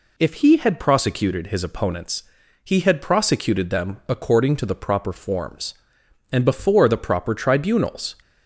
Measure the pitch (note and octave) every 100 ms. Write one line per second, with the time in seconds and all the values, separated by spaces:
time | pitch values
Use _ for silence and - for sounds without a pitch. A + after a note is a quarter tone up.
0 | _ _ D#3+ - C#4+ D#4 A#3+ E3+ - C#3
1 | G#2+ - G2 F2+ E2+ G2 F2 - G2 F2
2 | E2 - _ _ _ _ - F#3+ F#3 D#3
3 | - F#3 - - - F#2+ F2 F#2+ F2+ G2
4 | - B2 - A#2 C3 D3 G#2 F2+ - G2+
5 | - - - F#2 D2+ - - - _ _
6 | _ _ _ B2+ B2+ - - G3+ B2+ A2
7 | - F2+ - G#2+ - C#3 E3+ A3+ - -
8 | - - _ _